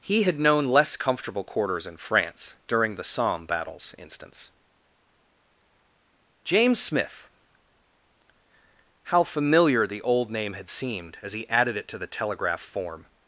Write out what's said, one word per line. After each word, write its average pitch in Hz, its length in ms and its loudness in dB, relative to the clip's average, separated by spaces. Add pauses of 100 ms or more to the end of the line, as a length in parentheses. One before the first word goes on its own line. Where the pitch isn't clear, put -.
He 214 200 2
had 170 160 0
known 151 280 4
less 139 300 4
comfortable 113 460 -2
quarters 92 420 -2
in 85 120 -12
France, - 580 0 (120)
during 113 280 0
the 90 80 -8
Somme 92 420 0
battles 82 540 -6
instance. - 500 -16 (1900)
"James 233 380 2
Smith!" - 480 -2 (1700)
How 175 200 4
familiar 147 600 4
the 101 160 -8
old 123 300 0
name 107 220 -4
had 98 180 -10
seemed 95 520 -6
as 101 120 -8
he 110 160 -10
added 120 260 2
it 101 140 -6
to 110 100 -10
the 90 80 -6
telegraph 98 540 -2
form. 85 460 -8 (220)